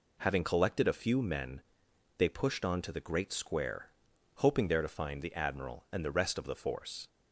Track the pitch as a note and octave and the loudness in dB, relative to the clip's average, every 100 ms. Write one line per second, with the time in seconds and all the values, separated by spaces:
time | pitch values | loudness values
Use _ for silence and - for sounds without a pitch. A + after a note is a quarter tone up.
0 | _ _ G2 F#2 E2 F2 F#2 - G2+ - | _ _ 0 0 2 4 4 4 2 2
1 | A2+ C3 A2 D2 B1+ C2+ _ _ _ _ | 0 2 2 -2 -4 -10 _ _ _ _
2 | _ - F2 - C3+ - F#2+ F2+ E2+ D#2+ | _ 0 0 2 -2 0 0 -2 -2 -8
3 | - E2 G2 - - D#2+ B1+ - - _ | -2 -2 -2 -6 -2 -2 -2 -6 -12 _
4 | _ _ _ - C#3 C#3 F#2+ D#2+ D2+ - | _ _ _ 2 4 4 2 2 0 -4
5 | D2+ D2 E2 D#2+ D2+ C#2 C2+ A#1+ _ G2 | -6 -4 -6 -2 -2 -2 -8 -10 _ -4
6 | D#2 D#2 F#2 - C#2 C2+ - A#1 - - | 0 0 0 -2 -6 -4 -4 -4 -8 -12
7 | - _ _ | -14 _ _